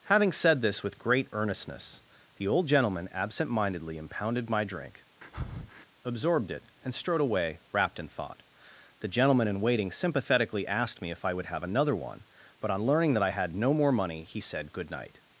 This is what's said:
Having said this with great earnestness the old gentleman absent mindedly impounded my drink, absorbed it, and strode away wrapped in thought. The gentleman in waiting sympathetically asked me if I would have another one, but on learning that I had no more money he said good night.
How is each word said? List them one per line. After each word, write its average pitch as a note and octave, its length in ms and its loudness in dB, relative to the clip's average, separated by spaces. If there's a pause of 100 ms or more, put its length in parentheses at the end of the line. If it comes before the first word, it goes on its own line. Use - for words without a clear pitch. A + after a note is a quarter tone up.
Having G#3 260 6
said D#3 300 4
this G#2 220 2
with G2+ 160 -4
great B2+ 320 2
earnestness G#2 680 -4 (360)
the G2 100 -2
old D3 200 2
gentleman A2+ 440 2
absent G#2+ 400 -2
mindedly F2+ 460 -2
impounded A2+ 520 -4
my A2 140 2
drink, F#2+ 400 -10 (1000)
absorbed A#2+ 460 0
it, D2+ 140 -6 (180)
and B2+ 100 -6
strode E3 280 -2
away F2+ 400 0 (100)
wrapped F#2+ 300 0
in D#2 80 -8
thought. - 340 -10 (560)
The G#2+ 100 -6
gentleman B2 380 4
in G2 140 0
waiting G#2+ 320 0
sympathetically B2 760 0
asked A2+ 340 -2
me E2+ 120 -4
if - 120 -8
I F#2 80 0
would F2+ 140 -4
have D#2+ 160 -6
another A#2+ 320 0
one, A#1+ 300 -8 (340)
but G#2+ 120 -2
on G2+ 160 0
learning D#3 260 4
that G#2+ 100 4
I F#2+ 80 2
had F2+ 260 -2
no A#2 200 2
more D3 180 4
money F2 320 0
he - 160 -10
said D2+ 320 -6
good E2+ 180 -8
night. C2+ 320 -12 (180)